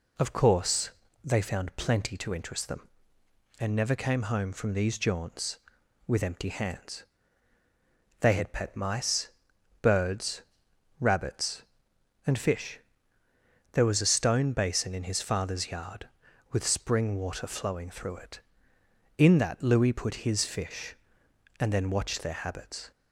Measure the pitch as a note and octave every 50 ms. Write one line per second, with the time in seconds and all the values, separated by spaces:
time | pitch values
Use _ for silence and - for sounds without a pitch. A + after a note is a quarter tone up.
0 | _ _ _ - C#3+ - - - C#3 A#2+ F#2+ F2 F2+ - - - - - - _
1 | _ _ _ _ - C#3+ B2 A2 G2 - A2+ F#2+ F#2 F2+ _ - - - A#2+ G#2
2 | F#2 - G2 F2+ - - F#2 E2 - - - - - - - - - - _ _
3 | _ _ _ _ _ _ _ _ _ _ _ - A#2 G#2+ G#2+ A2 A2 A#2 C3+ -
4 | - C3 B2+ B2+ A2+ G2+ A#2 G#2 G2 F#2+ G2 - - A2 G2 G2+ G#2 A2 A2 -
5 | - A2+ F#2 E2 E2 E2+ - - - - - - _ - _ _ _ _ _ _
6 | _ - B2 G#2 G2 F2+ E2+ - - F#2+ - - A2 F#2 F2 - - - - -
7 | - _ _ _ _ _ _ _ _ _ _ _ _ _ _ _ _ _ _ _
8 | _ _ _ _ - A#2 G2+ G2 - - - - G2 - - - G2 G2 G2+ B2
9 | - - - - - - _ _ _ _ _ _ _ _ _ _ - A#2 G2+ F#2+
10 | F2+ F2+ F#2+ G#2+ - - - - - _ _ _ _ _ _ _ _ _ _ _
11 | B2+ A2+ F#2+ F2 - D2 - - - - - - - _ _ _ _ _ _ _
12 | _ _ _ _ _ - C3+ A#2+ - - - - - - - - _ _ _ _
13 | _ _ _ _ _ _ _ _ _ _ _ _ _ _ - - A#2+ A2+ G#2+ G2+
14 | G#2+ - - - - A#2+ A2+ B2+ C#3 C#3 B2 - G2+ F2 F2 - - F#2+ F#2 F#2
15 | F2+ F2+ F#2+ - - - A2 G2 F#2+ F#2 F#2+ F2+ - - F#2 E2+ E2+ F2+ - -
16 | - - _ _ _ - - _ _ _ - A2 - - - - - - A#2+ A2+
17 | A2+ G#2+ G#2 F#2+ F#2+ F2+ E2+ - - - - - - G2+ F#2 F2 E2+ F2+ - -
18 | - F#2+ F#2 - - - - - _ _ _ _ _ _ _ _ _ _ _ _
19 | _ _ _ - D3 E3 F#3 D3+ G#2+ E2 - - C#3 B2 A#2+ A2+ A#2+ B2 A#2+ -
20 | - A2+ - - - A#2+ G#2+ G#2 - - - G#2 F2+ - - - - - - _
21 | _ _ _ _ _ _ _ _ _ _ _ _ B2 G#2+ G#2 G2 F#2 F#2+ F#2+ G2
22 | G2 - - - - E2 D#2+ - - F#2 F#2 - - _ - - - - _ _
23 | _ _